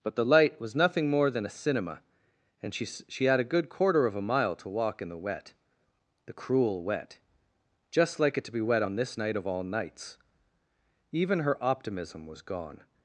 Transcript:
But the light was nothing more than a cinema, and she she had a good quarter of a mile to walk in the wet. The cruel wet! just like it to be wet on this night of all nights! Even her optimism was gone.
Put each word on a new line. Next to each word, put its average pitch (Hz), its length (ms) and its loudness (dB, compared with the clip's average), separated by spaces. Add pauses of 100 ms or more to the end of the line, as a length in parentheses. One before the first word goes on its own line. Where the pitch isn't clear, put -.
But 110 120 -4
the 117 100 2
light 151 340 6
was 113 160 -8
nothing 160 340 2
more 143 200 4
than 117 160 -2
a 98 40 -6
cinema, 98 500 -2 (600)
and 107 120 -6
she - 120 -6
she - 400 -6
had 131 140 4
a 120 120 -2
good 131 180 0
quarter 165 380 4
of 101 80 -2
a 101 60 -2
mile 107 360 0
to - 120 -12
walk 107 320 -2
in 90 80 -6
the 85 80 -10
wet. 90 360 -8 (720)
The - 80 -14
cruel 113 500 0
wet! 95 360 -4 (720)
just 165 300 2
like 147 180 2
it - 60 -4
to 113 80 -14
be 117 100 -2
wet 110 220 2
on 98 140 -2
this 123 220 -4
night 107 220 -2
of 90 80 -4
all 92 180 -2
nights! 92 540 -8 (960)
Even 180 280 0
her 143 240 0
optimism 95 600 -4
was 78 160 -14
gone. 80 400 -8 (240)